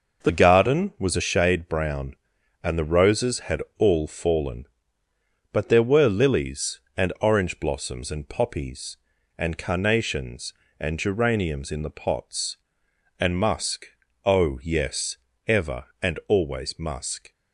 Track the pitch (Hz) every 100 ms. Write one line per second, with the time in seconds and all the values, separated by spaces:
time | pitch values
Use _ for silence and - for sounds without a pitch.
0 | _ _ - 85 90 92 95 165 196 _
1 | 92 - - 95 87 90 82 80 78 71
2 | 67 - _ _ _ _ 90 82 76 85
3 | 98 110 123 120 - 80 - _ 107 80
4 | 76 - 85 82 69 60 65 _ _ _
5 | _ _ _ _ _ 107 - 117 117 147
6 | 135 98 139 101 67 69 - - _ -
7 | 92 - 107 107 90 - 76 69 - 64
8 | - 76 69 - 120 80 67 64 - -
9 | _ _ _ - 82 80 - 90 104 113
10 | 107 78 64 60 - _ _ _ 76 80
11 | 101 98 117 110 87 69 71 76 76 -
12 | - 65 _ - - - _ _ _ _
13 | _ _ 92 90 107 85 - - - _
14 | _ _ 101 95 80 65 78 80 67 -
15 | - - _ _ - 110 76 64 - _
16 | 92 78 - 104 73 67 67 - 80 67
17 | - - - _ _